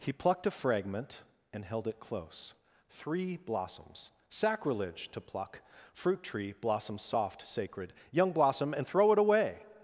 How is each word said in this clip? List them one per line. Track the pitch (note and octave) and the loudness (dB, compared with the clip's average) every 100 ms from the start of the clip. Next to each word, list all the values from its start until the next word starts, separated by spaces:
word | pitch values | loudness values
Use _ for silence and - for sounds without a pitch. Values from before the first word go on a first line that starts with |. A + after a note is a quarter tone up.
He | - | -4
plucked | C3+ F3 F3+ G3+ | 0 2 2 -2
a | |
fragment | - C3+ G#2+ G2 G2+ C#3+ - - _ _ | 0 2 2 0 -4 -6 -14 -18 _ _
and | G#2 | -10
held | F#2+ A2+ A2 | -4 -4 -4
it | G#2+ | -6
close | - G#2+ E2 - - - _ _ _ | -6 -6 -6 -14 -14 -18 _ _ _
three | - D3 E3+ F#3 F3 | -14 -4 -4 -2 -6
blossoms. | - G#2+ F#2 - D#2+ - - _ _ | -4 -2 -2 -8 -18 -18 -18 _ _
Sacrilege | - G#3+ A3 D#3 A2 F#2 E2 - | 0 0 2 0 0 -2 -6 -10
to | - | -10
pluck | - G2 G2 - - - - | -8 -8 -8 -12 -20 -20 -20
fruit | - F3+ G3 | -2 -2 0
tree | - A2 G2+ | -4 -6 -6
blossom | G2+ A#2 G#2+ - G#2 | -4 0 0 -2 -10
soft, | - A#2 G2 - | -2 0 0 -4
sacred, | - - F#2+ - F2+ - - | -6 -4 -4 -6 -10 -12 -4
young | D3+ F#3 | 2 2
blossom | D#3+ C#3 C3 C#3+ | 6 4 4 0
and | C#3 C3 | 0 0
throw | F#3 G#3 | 6 6
it | G#3 | 8
away! | G#3 G#3 F#3 - - - | 6 6 2 -4 -16 -20